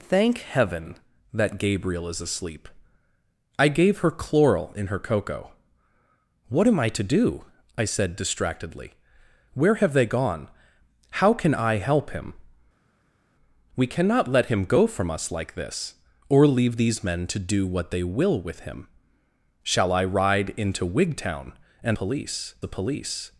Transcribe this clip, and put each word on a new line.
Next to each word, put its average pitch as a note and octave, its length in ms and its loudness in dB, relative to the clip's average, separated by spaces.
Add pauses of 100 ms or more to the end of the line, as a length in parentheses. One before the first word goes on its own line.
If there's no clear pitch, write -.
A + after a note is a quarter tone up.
Thank A3+ 380 2
Heaven E2+ 580 -2 (340)
that G#2+ 260 -2
Gabriel F2+ 520 -2
is E2+ 100 -8
asleep. E2 480 -8 (920)
I C#3+ 100 6
gave F3 300 4
her E3 120 2
chloral C3+ 640 2
in G2+ 120 -4
her F#2 120 -4
cocoa.' - 540 -4 (960)
"'What E3+ 180 2
am A3 120 4
I A2+ 100 2
to - 140 -4
do?' A2+ 420 0 (320)
I A#2 80 0
said F#2 300 -2
distractedly. E2 800 -6 (600)
"'Where F3+ 220 4
have F#3+ 180 2
they C3 140 4
gone? G2+ 420 -2 (720)
How G#3+ 140 6
can E3 180 2
I A2+ 240 2
help C3+ 320 0
him? - 240 -8 (1400)
We B2+ 100 2
cannot G3+ 400 0
let B2+ 200 2
him G2 180 0
go F3 240 4
from F2 240 -4
us - 180 -8
like E2 240 -6
this, - 420 -10 (320)
or C#3+ 200 8
leave B2 280 2
these A#2 280 2
men F2 240 -2
to - 100 -6
do G2 300 0
what F2+ 240 -4
they F2+ 100 -2
will A2 400 0
with E2 180 -10
him. - 280 -14 (720)
Shall F2+ 300 0
I F#2 120 2
ride G2 520 0
into G2 280 -2
Wigtown F2+ 680 -2 (320)
and G#2+ 140 0
police - 640 -8
the - 140 -10
police?' - 640 -8